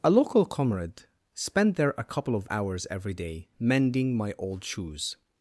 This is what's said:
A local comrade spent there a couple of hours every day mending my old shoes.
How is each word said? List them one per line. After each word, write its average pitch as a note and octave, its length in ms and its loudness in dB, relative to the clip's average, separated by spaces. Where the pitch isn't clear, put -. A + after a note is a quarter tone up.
A D#3 60 6
local A3 380 6
comrade G2 560 -2
spent G3+ 400 2
there D3 200 2
a A#2 80 -6
couple - 300 -4
of G#2 160 -2
hours G2 400 -4
every G2 240 -6
day E2 360 -8
mending C3 560 2
my G#2 220 -2
old F#2+ 260 -6
shoes. - 540 -8